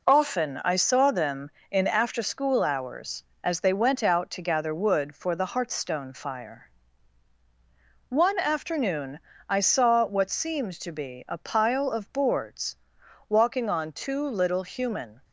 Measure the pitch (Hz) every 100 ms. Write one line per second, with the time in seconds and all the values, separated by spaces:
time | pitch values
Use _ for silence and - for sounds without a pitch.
0 | - 285 294 185 151 135 - 185 - 254
1 | 277 208 147 135 143 _ _ 196 190 208
2 | 233 - 208 - 277 262 165 135 127 123
3 | - - _ _ 180 175 190 190 240 269
4 | 202 175 - - 175 156 156 156 208 165
5 | 143 - 180 170 185 254 247 - - 151
6 | 131 - 143 127 110 113 - _ _ _
7 | _ _ _ _ _ _ _ _ _ _
8 | _ 262 359 403 294 311 - 320 220 156
9 | 135 143 _ - - 196 190 - 240 233
10 | 226 196 190 - 320 311 214 170 180 151
11 | 135 123 - 170 - 220 220 262 285 226
12 | 202 277 269 156 110 - - - _ _
13 | - - _ 214 233 254 226 170 156 -
14 | - 277 294 208 180 180 180 - 247 180
15 | 117 113 _